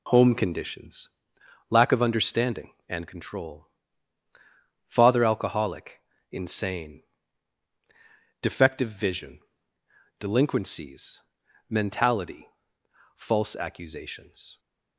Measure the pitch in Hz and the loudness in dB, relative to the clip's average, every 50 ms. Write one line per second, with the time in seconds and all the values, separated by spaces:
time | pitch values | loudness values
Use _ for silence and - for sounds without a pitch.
0 | _ - - 123 123 123 113 - 110 90 82 82 78 - - - - 85 - - | _ 6 8 8 8 8 6 2 0 -2 -2 -4 -6 -8 -10 -14 -14 -12 -12 -12
1 | - _ _ _ _ _ _ _ _ - - _ _ _ 113 113 120 - 135 113 | -12 _ _ _ _ _ _ _ _ -20 -20 _ _ _ 4 4 6 6 4 2
2 | 120 117 110 113 - - - 117 120 127 107 - - - _ _ _ - 92 82 | 2 2 2 0 -2 0 0 0 -2 -2 -4 -6 -12 -16 _ _ _ -10 -8 -8
3 | 87 - - 87 - - - 98 85 80 73 76 _ _ _ _ _ _ _ _ | -8 -10 -12 -14 -14 -10 -10 -10 -10 -10 -12 -16 _ _ _ _ _ _ _ _
4 | _ _ _ _ _ _ _ - _ _ _ _ _ _ _ _ _ _ - - | _ _ _ _ _ _ _ -20 _ _ _ _ _ _ _ _ _ _ 4 6
5 | 120 123 123 120 117 113 110 - - 95 - 107 110 98 82 - _ - - _ | 6 8 6 6 2 2 2 0 -2 -4 -2 -2 -2 -2 -4 -8 _ -20 -20 _
6 | _ _ _ _ _ _ - 98 92 85 - - 110 95 95 87 80 78 76 76 | _ _ _ _ _ _ -8 -8 -6 -4 -4 -2 -2 -4 -4 -6 -8 -12 -16 -20
7 | _ _ _ _ _ _ _ _ _ _ _ _ _ _ _ _ _ _ _ _ | _ _ _ _ _ _ _ _ _ _ _ _ _ _ _ _ _ _ _ _
8 | _ - - _ _ _ _ _ - 110 - - 135 131 - - 127 113 104 98 | _ -20 -20 _ _ _ _ _ -4 -4 2 4 4 4 4 -2 -6 -6 -4 -4
9 | 107 95 90 - 71 69 - - _ _ _ _ _ _ _ _ _ _ _ _ | -4 -2 -2 -4 -10 -14 -18 -20 _ _ _ _ _ _ _ _ _ _ _ _
10 | _ _ _ _ - 101 107 120 143 143 - 117 95 - - - 76 67 67 69 | _ _ _ _ -6 -2 2 2 2 2 0 -2 -2 -2 -4 -6 -8 -12 -14 -16
11 | - - - - _ _ _ _ _ _ _ _ _ _ 110 107 104 101 - - | -16 -16 -16 -18 _ _ _ _ _ _ _ _ _ _ -2 -2 -2 -2 -2 0
12 | 127 123 120 104 90 78 78 - - _ _ _ _ _ _ _ _ _ _ _ | 2 2 2 0 -4 -8 -12 -18 -20 _ _ _ _ _ _ _ _ _ _ _
13 | _ _ _ _ - - 113 107 107 - - - 87 80 - - 87 80 78 73 | _ _ _ _ -2 0 0 0 0 -2 -4 -6 -8 -8 -8 -12 -14 -12 -12 -12
14 | 76 - - - - 78 _ - - - - _ _ _ _ _ _ _ _ | -12 -12 -14 -16 -18 -20 _ -20 -20 -20 -20 _ _ _ _ _ _ _ _